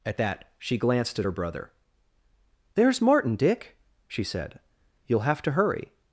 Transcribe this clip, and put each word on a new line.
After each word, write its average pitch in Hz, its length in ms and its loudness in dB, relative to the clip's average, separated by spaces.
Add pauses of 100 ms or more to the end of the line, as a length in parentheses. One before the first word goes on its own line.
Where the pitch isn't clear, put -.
At 110 140 -4
that, 104 400 -4
she - 200 -4
glanced 120 420 0
at 101 60 -2
her 98 60 0
brother. 85 420 -8 (1000)
"There's 247 260 4
Martin, 226 360 4
Dick!" 175 420 0 (280)
she - 180 -6
said. - 360 -8 (460)
"You'll 113 140 2
have 143 240 -2
to 151 80 0
hurry." 185 420 -2 (200)